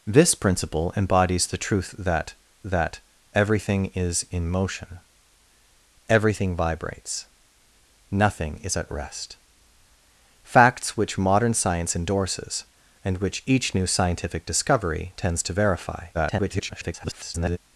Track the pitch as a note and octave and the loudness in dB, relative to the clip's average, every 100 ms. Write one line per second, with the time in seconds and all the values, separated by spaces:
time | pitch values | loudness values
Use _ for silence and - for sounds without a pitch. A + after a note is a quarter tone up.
0 | - A2 F3 - G#2 F2+ D#2+ D#2 F2 - | 6 6 6 4 2 0 -2 -2 -2 -2
1 | F#2+ F#2 F2+ F2+ - F#2+ - G#2 - - | 2 4 4 2 -2 -4 -2 -2 -2 -6
2 | F#2 E2 - - _ _ G2 F2+ D#2+ - | -2 -2 -4 -14 _ _ -2 0 0 -4
3 | _ _ _ G2+ G2+ G#2+ - G2 F#2+ F#2+ | _ _ _ 0 2 2 2 0 0 -2
4 | F2+ E2+ - F#2 E2+ F#2 F#2+ - - F2+ | -2 -2 -4 -4 -2 0 -2 -4 -14 -18
5 | _ _ _ _ _ _ _ _ _ _ | _ _ _ _ _ _ _ _ _ _
6 | - A2 G#2+ G2+ F#2+ E2+ E2 D#2+ G1+ - | 2 4 4 2 -2 0 -2 -2 -8 -10
7 | - - - _ _ _ _ _ _ _ | -10 -12 -12 _ _ _ _ _ _ _
8 | _ G2 G#2 - D#2+ D#2 - E2+ - D2 | _ 2 2 2 -8 -6 -6 -6 -4 -8
9 | C#2 - - - _ _ _ _ _ _ | -8 -12 -14 -18 _ _ _ _ _ _
10 | _ _ _ _ - B2+ A#2+ - - - | _ _ _ _ 2 6 6 4 -8 -4
11 | G2+ - F#2+ G2+ A#2 A2+ G2+ F2 E2+ F2 | -4 0 4 4 4 0 0 0 -2 -2
12 | E2+ G2 F#2 - - - - _ _ _ | 0 0 -2 -6 -8 -10 -12 _ _ _
13 | G2+ F#2 F#2+ - - C3 - G2+ F#2 - | -6 -2 -2 -4 0 0 2 0 0 2
14 | F2+ F2 F#2+ E2+ - E2+ - C3+ F2 D#2+ | 0 0 -4 -6 -4 -4 2 0 0 -4
15 | F2+ - F#2+ E2+ - F2+ G#2 F2 - - | -8 -4 -2 -2 -4 0 0 0 -4 -10
16 | E2+ E2+ D2+ G2+ F#2+ G2 - - - - | -6 -2 -2 0 -2 -2 -6 -10 -10 -8
17 | E2 - - E2+ F2 F2 _ | -10 -10 -10 -4 -4 -4 _